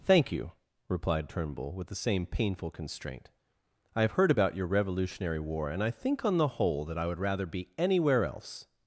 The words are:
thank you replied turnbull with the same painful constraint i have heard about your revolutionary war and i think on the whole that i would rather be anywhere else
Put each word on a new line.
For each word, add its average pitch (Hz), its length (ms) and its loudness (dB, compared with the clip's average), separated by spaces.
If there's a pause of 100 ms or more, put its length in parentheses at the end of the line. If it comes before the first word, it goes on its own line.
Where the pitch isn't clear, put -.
thank 185 280 6
you 78 220 -4 (360)
replied 80 400 0
turnbull 73 460 -6
with 92 140 -8
the 98 80 -10
same 95 300 0
painful 95 440 -2
constraint - 640 -10 (600)
i 113 60 -2
have 110 120 2
heard 190 200 4
about 101 260 4
your 92 120 -2
revolutionary 92 720 0
war 78 320 -2
and 95 120 -2
i 113 60 0
think 269 340 -4
on 196 140 2
the 151 220 0
whole 76 260 2
that 80 140 -4
i 85 80 0
would 85 100 -2
rather 95 300 -2
be 90 220 -6 (100)
anywhere 160 440 4
else - 440 -8 (180)